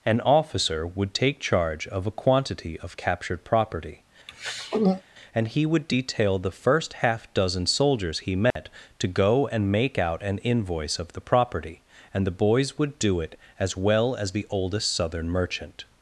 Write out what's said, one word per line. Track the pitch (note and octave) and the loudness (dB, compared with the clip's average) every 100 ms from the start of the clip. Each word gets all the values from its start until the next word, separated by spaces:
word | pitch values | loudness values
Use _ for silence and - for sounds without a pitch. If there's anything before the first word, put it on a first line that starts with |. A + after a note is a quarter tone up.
An | A#2 A2+ | 2 2
officer | A#2+ D3+ D#3 - - D#2+ E2+ | 6 4 4 -2 0 -2 -4
would | F#2 G2 | -2 -2
take | - C3 D3+ | 2 0 0
charge | - G2 E2 D#2 - | 0 2 2 -4 -6
of | F#2+ G2+ | -4 -4
a | |
quantity | - - C3 C3+ - F2 D#2+ | 0 4 4 2 -6 -8 -10
of | F2 | -12
captured | - - F2+ - F2+ | -6 -2 -2 -4 -8
property, | - A2+ A2 E2 D#2 - _ - - - - - - A3 G3 F#3 - - - | 0 2 2 -4 -10 -16 _ -20 -20 -14 -12 -10 -4 2 2 2 -8 -20 -6
and | A2+ A2+ | -2 0
he | D3+ | 0
would | D#3 D#3+ D3+ | 2 0 0
detail | B2 C3 - G#2 F#2+ | -4 -2 0 2 2
the | F#2 | -2
first | - B2+ D#3 - - | -2 0 0 -2 -2
half | B2 A2+ - | -2 -2 -4
dozen | - F#2+ F2+ | 0 0 0
soldiers | F2+ - C#3+ C3 F2 D#2 | -2 2 2 2 -2 -4
he | - | -4
met | F#2+ A#2+ D#2 - - - _ | 2 2 0 -12 -20 -20 _
to | G2 | -2
go | F2+ G2 B2+ C#3 | 2 4 4 2
and | A2+ G2 | 0 2
make | G2+ C3+ - | 2 2 0
out | E2+ E2 | -2 -2
an | G2+ G2 | -4 -2
invoice | A#2 A#2+ F#2 E2 D2+ - | 0 0 0 -4 -4 -6
of | E2 | -8
the | - | -12
property, | - B2 A#2+ E2 D#2+ E2+ _ - - | 2 2 2 -2 -8 -16 _ -20 -6
and | G2+ F#2+ | -2 -2
the | F2+ | 2
boys | G#2 A#2+ C#3 - | 2 4 0 -2
would | D3+ - | -4 0
do | G#2+ F2+ | 0 0
it | D#2+ - - - | -2 -12 -20 -4
as | F#2+ | -4
well | F#2+ G2 A2 A#2+ | 0 2 2 2
as | A2+ G2+ | -2 -4
the | G#2 - | -4 -4
oldest | G2+ F#2 G#2 - | -2 -2 -2 -4
southern | - E2+ E2 E2 | -2 -2 -2 -2
merchant. | F2+ F2+ - D#2+ - - _ | 0 -2 -4 -10 -16 -20 _